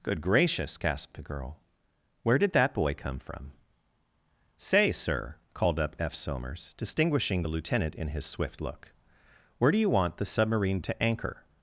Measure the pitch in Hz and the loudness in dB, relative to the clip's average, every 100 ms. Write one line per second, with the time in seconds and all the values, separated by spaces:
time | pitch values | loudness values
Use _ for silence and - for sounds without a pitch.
0 | - 92 80 113 165 - 73 - 82 71 | -2 -2 4 4 4 0 -4 -2 -2 -2
1 | - - 71 71 65 73 _ _ _ _ | -6 -12 -10 -8 -8 -12 _ _ _ _
2 | _ _ 113 135 196 147 135 - 76 71 | _ _ 2 2 4 4 2 2 0 0
3 | 69 65 - - 67 - _ _ _ _ | -6 -8 -10 -12 -12 -18 _ _ _ _
4 | _ _ _ _ _ _ - 190 202 - | _ _ _ _ _ _ 2 4 4 2
5 | - 67 55 - _ - 92 78 76 - | 0 -2 -4 -12 _ 0 0 2 -2 -2
6 | 80 - - 67 62 80 - - 110 - | -4 -4 -4 -4 -6 -8 -12 -6 -4 0
7 | 160 143 - 92 82 80 - 82 80 - | 2 2 0 0 0 -4 -2 -2 -2 -4
8 | 78 73 - - 76 - 69 - - _ | -6 -4 -6 -4 -6 -4 -8 -8 -20 _
9 | _ _ _ - _ _ 127 208 214 110 | _ _ _ -20 _ _ 2 4 4 4
10 | 87 - 101 - 110 110 98 95 - - | 2 -2 -2 2 2 2 2 0 -2 0
11 | 113 113 - - _ _ | 0 0 -4 -8 _ _